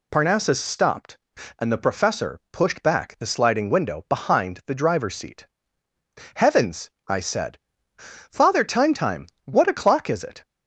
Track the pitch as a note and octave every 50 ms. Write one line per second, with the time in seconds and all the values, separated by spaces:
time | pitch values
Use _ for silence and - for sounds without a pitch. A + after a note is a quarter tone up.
0 | _ _ - D3+ D3+ E3 G3 A3 - - C#3 - - - - - F#3+ D3+ - -
1 | _ - - _ _ _ _ - - - - _ A#2 A#2 A#2 A2 - B2+ - -
2 | - A3 G#3+ - G#2+ D2+ C2+ - _ _ - - E3+ F3 - - - D#3 E3+ G2
3 | - - - _ A#2 - - - A#2+ A#2 A2+ A2 G#2 G2+ D#3 F#3+ E3 - D2+ D#2
4 | - _ C3+ - - - E3+ B2 F#2+ F#2 F#2 - _ - C#3 C3 D3 D#3+ F3 D#3+
5 | A#2+ F#2+ - - - C#2 - - - _ _ _ _ _ _ _ _ _ _ _
6 | _ _ _ - - - _ - A3 C#4+ D4+ - C3 F2+ D#2+ - - _ _ _
7 | _ - G2 F#2+ F2+ - - G2 D#2+ A#1 - _ _ _ _ _ _ _ _ _
8 | - - - - - _ _ - C#4+ F4+ F#4+ D#4+ A3+ - - A3+ C4+ D#4+ D4+ -
9 | D#3 A2 F2+ C#2+ C#2 - _ _ _ - C3+ A#3+ E4+ - - - - G3+ B3 D4+
10 | - - B2 F#2 - - - - _ _ _ _ _